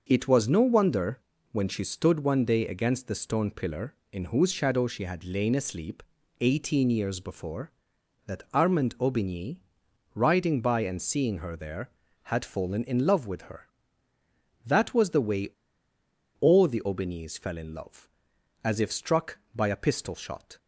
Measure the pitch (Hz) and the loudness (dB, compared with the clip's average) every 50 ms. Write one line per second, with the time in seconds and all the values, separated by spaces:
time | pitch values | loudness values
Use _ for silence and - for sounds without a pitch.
0 | _ - 131 123 - - 127 120 104 110 151 208 247 254 233 214 196 185 120 98 | _ 4 2 2 6 4 4 4 6 4 4 4 4 6 6 4 4 4 2 2
1 | 87 98 127 _ _ _ _ _ _ _ - 110 98 95 - - 98 - - _ | 0 -2 -4 _ _ _ _ _ _ _ -2 -2 -2 0 -2 -4 -6 -6 -4 _
2 | - 165 175 151 139 139 139 135 123 117 117 113 110 - 92 90 113 120 127 127 | 2 2 2 4 2 2 2 2 2 2 2 2 0 -2 -4 -2 0 0 0 -2
3 | - - 104 - - - 113 110 107 101 - - - 85 76 78 104 143 _ _ | -4 -6 -6 -6 -4 -4 -2 0 0 -2 -4 -4 -6 -4 -4 -6 -8 -10 _ _
4 | _ _ - 98 90 87 104 131 175 185 - - 147 135 123 127 123 117 - - | _ _ -8 -8 -6 -2 2 2 2 2 0 -2 -2 0 2 2 0 -2 -4 -6
5 | 98 87 90 82 90 90 92 101 104 110 123 139 - - - 85 78 87 - - | -6 -6 -8 -8 -8 -6 -2 0 0 2 0 0 -2 -4 -8 -8 -8 -8 -10 -12
6 | - _ _ _ _ _ _ _ 127 127 135 160 151 - 151 139 131 123 120 110 | -18 _ _ _ _ _ _ _ 0 0 0 0 -2 0 0 2 4 4 2 2
7 | 101 98 95 92 92 92 - - - 82 78 98 147 - _ _ _ _ _ _ | 0 -2 -4 -6 -10 -12 -12 -8 -8 -8 -8 -8 -10 -12 _ _ _ _ _ _
8 | _ _ _ _ _ - 95 90 - _ - 139 160 185 185 156 135 117 - - | _ _ _ _ _ -10 -10 -10 -10 _ 0 2 2 4 4 2 2 0 0 0
9 | 123 135 127 117 101 95 90 87 90 117 175 185 _ _ _ _ _ _ _ _ | -2 0 0 0 -2 -2 -4 -6 -6 -8 -10 -12 _ _ _ _ _ _ _ _
10 | _ _ _ 101 117 147 175 185 175 170 156 123 110 123 120 117 110 92 92 90 | _ _ _ 0 2 2 2 2 2 0 0 2 2 0 0 2 0 -2 -4 -4
11 | - - - 147 135 117 101 85 85 87 82 82 80 76 78 92 123 - _ _ | -6 -4 -2 -2 0 0 -2 -4 -6 -8 -8 -8 -8 -8 -8 -8 -10 -10 _ _
12 | _ _ _ _ _ - 117 123 - - - 104 92 90 98 110 117 - 127 123 | _ _ _ _ _ -4 -4 -4 -4 -4 -4 -4 -2 -2 -2 -2 -2 0 0 0
13 | 131 170 202 170 120 101 92 87 - - - - - _ _ _ _ _ _ _ | 2 2 2 2 0 -6 -8 -8 -8 -16 -18 -18 -18 _ _ _ _ _ _ _
14 | _ _ _ _ _ _ _ _ _ _ _ _ _ 113 139 196 233 - - 240 | _ _ _ _ _ _ _ _ _ _ _ _ _ 0 2 2 2 2 2 2
15 | 214 175 - 151 117 104 104 98 98 - _ _ _ _ _ _ _ _ _ _ | 2 4 2 0 2 2 -2 -2 -2 -6 _ _ _ _ _ _ _ _ _ _
16 | _ _ _ _ _ _ _ _ - 151 175 196 185 151 120 107 - 98 95 90 | _ _ _ _ _ _ _ _ 4 6 8 8 6 4 2 -2 -2 -2 -2 -2
17 | 95 90 87 82 82 78 - - - 95 85 82 80 80 80 78 - - _ - | -4 -4 -4 -8 -10 -10 -12 -8 -8 -8 -8 -6 -8 -10 -10 -12 -12 -14 _ -20
18 | _ _ _ _ _ _ _ _ _ _ _ _ - 113 107 107 107 98 - - | _ _ _ _ _ _ _ _ _ _ _ _ -4 -2 0 0 -2 -2 -2 -10
19 | - - 160 160 - - - _ _ _ _ - 107 104 98 - - 147 135 - | -2 0 0 0 0 -4 -18 _ _ _ _ -2 -2 -2 -2 0 0 0 0 0
20 | - - 87 - - - - - _ _ - _ _ | -6 -8 -10 -8 -10 -12 -12 -14 _ _ -20 _ _